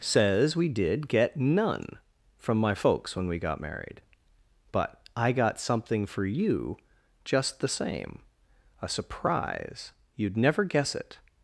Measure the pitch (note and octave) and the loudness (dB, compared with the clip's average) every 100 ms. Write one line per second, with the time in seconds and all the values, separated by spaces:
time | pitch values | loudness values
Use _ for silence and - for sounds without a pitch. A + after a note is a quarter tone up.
0 | - - G2+ G2 D3+ E3 E3+ A2 E2+ A#2 | 2 4 4 4 2 2 0 2 0 0
1 | D3+ A2+ A#2+ - C3 F3 G#3+ G1+ G1+ - | 2 2 2 2 2 4 2 -2 -8 -14
2 | _ _ _ _ - A2 A2 G2 C#3 D#2 | _ _ _ _ 0 2 2 4 2 2
3 | - - F2+ E2+ E2+ D2+ D#2 A#1+ G1+ - | -2 -4 -2 -2 -2 -4 -6 -8 -12 -16
4 | _ _ _ _ _ _ _ G2 - - | _ _ _ _ _ _ _ -2 -2 -6
5 | - - A#2+ B2+ A2+ - - A#2+ - G#2+ | -12 0 0 4 2 0 -2 -2 0 -2
6 | G2+ - G2 A2+ G#3+ F2+ A#1+ G2 _ _ | -2 -2 -2 0 0 0 -4 -10 _ _
7 | _ _ - C3+ - - C#3 - A#3 C2+ | _ _ -2 0 0 -4 -6 -4 -4 -6
8 | G1+ G1+ - _ _ _ _ _ F#2+ - | -10 -14 -20 _ _ _ _ _ -8 -8
9 | - - - E3 - G1+ G1+ - - _ | -8 -4 -2 -2 -4 -8 -10 -14 -18 _
10 | _ - G2+ G2 C3 D#3+ F#3+ D3 C#3+ - | _ -4 -2 4 4 4 2 0 0 -6
11 | - - _ _ | -10 -18 _ _